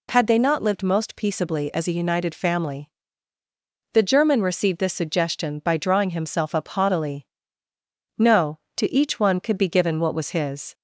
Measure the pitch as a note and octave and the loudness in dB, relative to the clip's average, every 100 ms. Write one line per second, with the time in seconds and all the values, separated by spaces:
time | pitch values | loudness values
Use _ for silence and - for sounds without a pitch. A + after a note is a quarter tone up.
0 | - B3 A3 A3+ C4 D4+ G#3+ G3+ F#3 G3 | 2 2 4 2 2 2 0 -2 0 0
1 | - - G#3 - F3 D#3 D3 - E3 E3+ | -2 -6 -6 -4 -4 -2 -2 -4 -4 -2
2 | E3+ F3 F3 - F3 F3 D#3+ C#3 D3 _ | -2 -2 -4 -4 -4 -2 -4 -8 -14 _
3 | _ _ _ _ _ _ _ _ _ A3+ | _ _ _ _ _ _ _ _ _ 0
4 | G3 C4+ D4+ C4 F#3 - G3+ E3+ F#3+ - | 4 4 4 2 0 0 -2 0 -4 -2
5 | E3 F3+ E3 - D3+ D3+ E3+ E3 F#3 F#3+ | -2 0 -2 -2 -6 -4 -2 -2 0 0
6 | F#3+ E3+ D#3+ F3 D#3 D#3+ - - G3 F3 | 0 -4 -4 -4 -2 -4 -4 0 0 0
7 | D3+ C#3+ _ _ _ _ _ _ _ _ | -2 -6 _ _ _ _ _ _ _ _
8 | _ - A#3 G#3 D3+ D#3 _ - G#3+ C4+ | _ 0 4 4 2 -6 _ -4 0 0
9 | D4 - G3+ F3+ - F#3+ F#3 F#3+ E3+ D#3 | 0 0 0 0 -2 0 2 2 2 0
10 | E3 D#3+ - E3+ D3 C#3+ - - | -2 -2 -4 -4 -4 -6 -14 -18